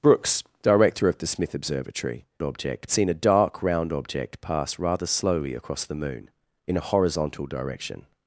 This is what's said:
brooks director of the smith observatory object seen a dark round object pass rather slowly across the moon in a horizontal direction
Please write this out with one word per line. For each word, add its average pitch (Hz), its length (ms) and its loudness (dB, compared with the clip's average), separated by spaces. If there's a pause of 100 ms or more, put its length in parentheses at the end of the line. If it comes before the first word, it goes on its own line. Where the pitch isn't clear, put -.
brooks - 420 4 (200)
director 104 440 4
of 87 120 0
the 82 80 -6
smith - 260 -4
observatory 67 720 -6 (180)
object 69 480 -6
seen 95 220 2
a 82 40 0
dark 101 460 4
round 85 320 0
object 67 480 -6
pass 76 380 -4
rather 87 260 -2
slowly 80 480 -2
across - 320 -8
the 76 100 -8
moon 67 360 -8 (360)
in 90 80 -2
a 85 60 0
horizontal 80 640 0
direction 65 640 -8 (200)